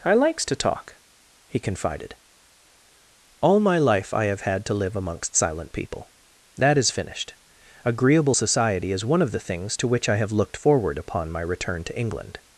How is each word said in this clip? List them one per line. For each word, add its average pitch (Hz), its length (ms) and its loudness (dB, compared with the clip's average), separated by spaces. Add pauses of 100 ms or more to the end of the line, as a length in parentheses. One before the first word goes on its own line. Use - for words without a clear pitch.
"I 175 120 4
likes 302 300 2
to - 100 -2
talk," - 400 -4 (520)
he - 120 -4
confided. 87 560 -6 (1300)
"All 190 180 6
my 196 180 4
life 110 360 2
I 107 120 2
have 101 160 0
had 98 240 -2
to - 80 -2
live 101 220 -2
amongst 87 400 -6
silent 82 380 -2
people. - 360 -10 (460)
That 147 220 4
is 131 120 2
finished. - 460 -8 (500)
Agreeable 127 500 4
society 101 600 0
is 95 120 -2
one 165 180 2
of 120 80 0
the 113 80 -4
things 92 380 -6
to 131 100 -2
which 120 220 0
I 104 80 2
have 107 160 0
looked 104 240 0
forward 104 440 2
upon 80 320 -6
my 82 100 -6
return 85 440 -4
to - 140 -8
England." 104 420 -6 (180)